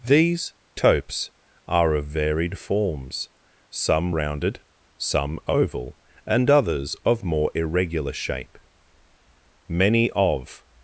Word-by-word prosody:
These 165 +6 +4 0.2
"topes" - - +2 0.4
are 85 -2 +3
of 75 -1 -1
varied 75 +3 -1
forms: 85 -11 -3 0.4
some 85 +2 +1
rounded, 75 -2 -2 0.4
some 75 +2 -1
oval, 60 +1 -1 0.3
and 125 +5 +3
others 95 - +3
of 120 -1 +2
more 80 -5 0
irregular 80 -2 -1
shape. 65 -1 -6 1.1
Many 105 +7 +4
of 95 -10 0
80 Hz, 100 wpm, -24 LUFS, 75-100 Hz, 1.1 s, These